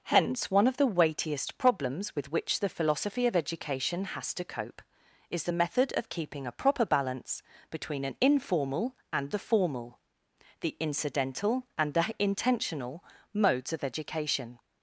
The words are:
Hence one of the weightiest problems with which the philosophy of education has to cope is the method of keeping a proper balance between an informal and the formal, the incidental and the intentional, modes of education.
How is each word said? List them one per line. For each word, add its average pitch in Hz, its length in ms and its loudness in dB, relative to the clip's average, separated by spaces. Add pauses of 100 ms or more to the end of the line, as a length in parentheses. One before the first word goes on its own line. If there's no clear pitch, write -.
Hence 254 480 2
one 202 160 6
of 254 100 2
the 285 100 4
weightiest 160 680 0
problems 180 580 0
with 143 160 -2
which - 280 0
the 202 100 0
philosophy 180 580 0
of 208 80 0
education 160 680 -2
has - 280 -8
to 135 100 -6
cope - 380 -8 (480)
is 170 160 -4
the 175 80 0
method 175 460 0
of - 120 -4
keeping 143 380 -6
a 123 40 -4
proper - 340 2
balance 135 580 -2 (260)
between 147 340 -4
an 135 160 -4
informal 196 760 2 (180)
and 139 180 -2
the 208 80 -2
formal, 143 600 0 (600)
the 160 180 -2
incidental 151 880 -2 (120)
and 151 160 -2
the 170 240 2
intentional, 196 840 -2 (300)
modes 165 380 2
of 156 120 -4
education. 135 760 -4 (240)